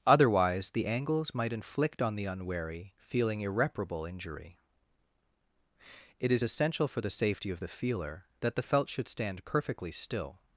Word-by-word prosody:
Otherwise 95 -9 +7
the 115 +1 0
angles 150 +8 0
might 115 -2 -1
inflict 140 +8 -2
on 115 -4 +1
the 100 -1 -4
unwary 90 -1 -6
Feeling 110 -1 -1
irreparable 95 -5 -1
injury. 85 -1 -10 1.6
It 125 - +1
is 125 -1 +5
essential 150 +6 +2
for 120 -3 -4
the 105 - -2
safety 105 -1 +2
of 90 0 -6
the 90 - -6
Feeler 95 -7 -4 0.2
that 120 0 0
the 125 - +1
Felt 140 +2 +2
should 130 - -4
stand 100 -5 -3
perfectly 130 - -2
still. - - -3
110 Hz, 155 wpm, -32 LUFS, 90-125 Hz, 1.6 s, Otherwise